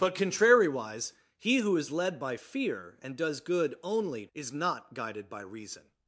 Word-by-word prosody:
But 185 0 +3
contrariwise 180 - +4 0.2
he, 240 +6 +3
who 205 -7 +2
is 145 -3 -3
led 175 +3 -1
by 130 -3 -4
fear 115 - -5
and 130 0 -11
does 155 -4 -2
good 175 0 0
only 190 - -2
is 145 -3 -8
not 160 -5 -3
guided 110 -4 -7
by 105 - -11
reason. 105 +1 -11
150 Hz, 170 wpm, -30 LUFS, 115-185 Hz, 0.2 s, contrariwise